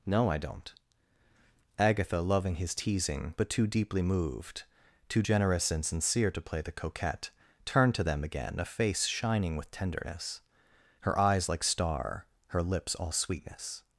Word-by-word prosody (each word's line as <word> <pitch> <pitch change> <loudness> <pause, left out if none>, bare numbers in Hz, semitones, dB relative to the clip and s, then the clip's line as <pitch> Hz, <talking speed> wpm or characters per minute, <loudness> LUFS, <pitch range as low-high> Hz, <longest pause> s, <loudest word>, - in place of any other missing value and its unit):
"No, 105 +5 +4
I 75 - +1
don't." 75 - -10 1.0
Agatha, 100 -4 +3
loving 95 0 +1
his 90 0 -3
teasing, 95 -4 -2
but - - 0
too 110 -2 +2
deeply 105 -3 0
moved, 90 -7 -2 0.5
too 110 - +3
generous 100 -5 +3
and 80 -1 -2
sincere 90 +7 +3
to - - -6
play 80 -2 -5
the - - -9
coquette, - - -5 0.3
turned 130 -3 +5
to - - 0
them 75 -3 -1
again 75 - -6
a - - -2
face 110 -4 +1
shining 105 -8 0
with 75 - -8
tenderness. 95 -6 -6 0.6
Her - - 0
eyes, 100 -2 +4
like 85 -4 -2
star; - - 0 0.2
her 90 -2 -1
lips, 90 0 -1
all 90 -3 -6
sweetness. 75 - -3
95 Hz, 155 wpm, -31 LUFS, 85-105 Hz, 1.0 s, turned